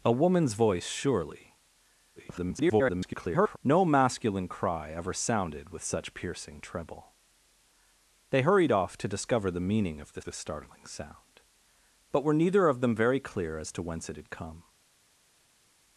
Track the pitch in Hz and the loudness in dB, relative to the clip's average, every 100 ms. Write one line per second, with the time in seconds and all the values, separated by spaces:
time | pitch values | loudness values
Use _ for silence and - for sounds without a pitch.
0 | 120 120 175 180 147 101 113 90 - - | 4 4 4 4 2 4 2 2 -4 -2
1 | 139 110 73 78 - _ _ _ _ _ | 0 0 -2 -10 -20 _ _ _ _ _
2 | _ - - - 90 85 165 107 - 90 | _ -20 -14 -6 -6 0 4 4 4 0
3 | 87 - 92 85 208 - 123 160 180 139 | -6 -6 -2 0 0 0 2 4 4 4
4 | 131 - 113 98 90 - 98 82 76 80 | 4 2 -2 -2 -6 -4 -4 -4 -6 -8
5 | 87 85 - 113 87 73 78 85 - 85 | -6 -4 -2 -2 -2 -8 -12 -12 -6 -6
6 | - - 90 80 - 73 - 87 80 78 | -6 -10 -8 -8 -12 -16 -10 -10 -10 -16
7 | - _ _ _ _ _ _ _ _ _ | -20 _ _ _ _ _ _ _ _ _
8 | _ _ _ 135 135 202 156 104 98 - | _ _ _ 2 4 4 4 2 0 -4
9 | 98 98 - 120 98 87 92 110 92 76 | -8 -6 -2 0 0 -2 0 0 -2 -6
10 | 71 - - - - 76 67 - - - | -12 -12 -12 -12 -10 -10 -12 -20 -18 -14
11 | 73 - _ _ _ _ _ _ _ _ | -14 -16 _ _ _ _ _ _ _ _
12 | _ 143 143 151 175 202 170 123 123 110 | _ 0 2 4 4 6 4 4 2 4
13 | 113 135 - 107 80 78 78 - 85 82 | 4 2 -2 -4 -4 -6 -6 -6 -4 -6
14 | - 78 76 - 82 82 _ _ _ _ | -8 -12 -14 -12 -12 -14 _ _ _ _
15 | _ _ _ _ _ _ _ _ _ | _ _ _ _ _ _ _ _ _